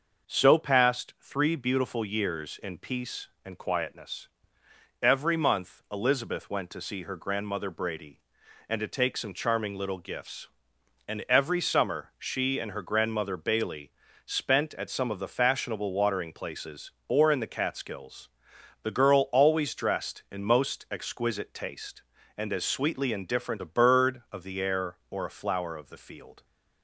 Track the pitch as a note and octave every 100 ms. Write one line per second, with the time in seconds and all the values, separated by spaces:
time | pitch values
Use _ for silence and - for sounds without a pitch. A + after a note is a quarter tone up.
0 | _ _ _ - C3+ D#3+ - C3 B2 A#2+
1 | - _ - C#3 D3 D#3+ B2 C3 B2+ A#2+
2 | G#2 G#2+ G2 E2 D#2 - G2+ F2 - B2+
3 | B2 - - _ F#2+ F#2 - F2 D#2+ E2+
4 | D2+ - - _ _ _ _ - _ _
5 | B2 C3+ D#3 E3 D3 G2+ F2+ - _ G2+
6 | A#2+ C#3 G2+ F2 - G2+ F2 F#2 - G2
7 | F2 F2+ G2 G2+ G#2 G2+ G2 E2+ F2+ D#2+
8 | D2+ C#2 _ _ - - - G#2+ G#2 -
9 | B2+ - G#2+ F#2 A#2+ A2+ G#2 G2 G2 F#2+
10 | F2+ D#2+ - - - _ _ _ _ _
11 | - G#2+ - B2+ C#3 F3 - D#3 A2 D#2+
12 | - _ - C3+ C3 C3+ A2 G2 F2+ G#2+
13 | A2 A2 G2 F2+ A2+ A2 G2+ D#2 D2 _
14 | _ - - - - C3+ D#3 - G2+ -
15 | B2 G2 F#2 - B2 C3 - G#2+ G2+ F#2+
16 | G2+ F#2+ E2 - F2 D#2 D#2+ D2+ - _
17 | - C3 D#3 C#3+ A2+ - F#2 - - D2
18 | C2+ - - _ _ - - _ A2 G#2
19 | C#3 C#3 C#3 B2+ D3 D#3+ C#3+ - A2 F2+
20 | - - _ G2+ G2+ A#2+ C#3 - - G2+
21 | - - A#2+ G2+ - - F2+ C#2 - -
22 | _ _ _ - G#2+ F#2+ - - C#3+ -
23 | C3+ G#2 F#2 B2 - A2 F2 - B2 B2+
24 | B2+ B2+ _ F#2+ F#2+ F#2+ F#2+ F#2+ F#2 -
25 | _ G2 F2+ - G#2 F#2 F2 D#2+ D2+ D#2+
26 | - D2+ C2 - _ _ _ _